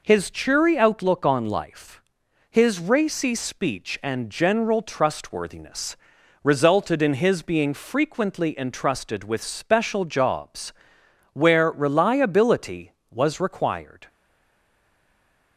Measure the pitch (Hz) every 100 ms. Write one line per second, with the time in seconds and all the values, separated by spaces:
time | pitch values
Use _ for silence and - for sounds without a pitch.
0 | - 214 - - - 285 330 302 226 -
1 | 185 175 151 131 110 95 76 - - -
2 | _ _ _ _ _ 226 233 180 170 262
3 | 311 - 262 233 - - 175 95 - -
4 | 139 127 113 - 170 220 226 226 220 -
5 | 151 - - 90 82 82 76 - - -
6 | _ _ _ _ 143 143 160 196 196 160
7 | 151 131 185 185 - 160 143 143 - 262
8 | 302 - 202 175 165 131 127 - 147 127
9 | - 107 101 110 - - - 220 220 208
10 | 170 139 127 80 71 - - _ _ _
11 | _ _ _ 135 165 165 160 135 143 147
12 | 190 269 254 170 233 165 - 90 85 _
13 | _ 104 151 147 185 - 135 87 76 -
14 | - _ _ _ _ _ _ _ _ _
15 | _ _ _ _ _